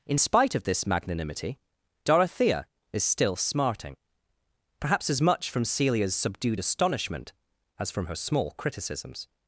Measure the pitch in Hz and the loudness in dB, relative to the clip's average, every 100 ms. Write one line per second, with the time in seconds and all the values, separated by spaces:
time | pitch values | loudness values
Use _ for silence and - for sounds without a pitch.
0 | - 143 - 220 269 - - 92 98 90 | 0 0 4 4 4 2 0 -2 0 0
1 | 90 82 78 73 92 139 _ _ _ _ | 0 -4 -4 -6 -8 -10 _ _ _ _
2 | - 165 180 - 240 78 - _ _ 104 | 4 4 4 2 2 2 -6 _ _ -4
3 | - - 110 90 - 143 135 107 73 69 | -2 0 0 0 -4 0 0 -2 -10 -14
4 | _ _ _ _ _ _ _ _ 143 190 | _ _ _ _ _ _ _ _ 0 0
5 | - 131 165 165 - 127 117 - 139 117 | 0 2 4 2 0 -2 -2 2 2 2
6 | 98 - 110 95 120 104 - - 185 131 | 0 0 -4 -2 -2 0 -4 0 0 0
7 | - 76 - _ _ _ _ - 101 - | -4 -8 -10 _ _ _ _ -8 -4 -2
8 | 82 80 - 147 78 - 143 - - 71 | -4 -6 -2 -2 -2 -4 -6 -6 -8 -8
9 | - - - _ | -10 -14 -16 _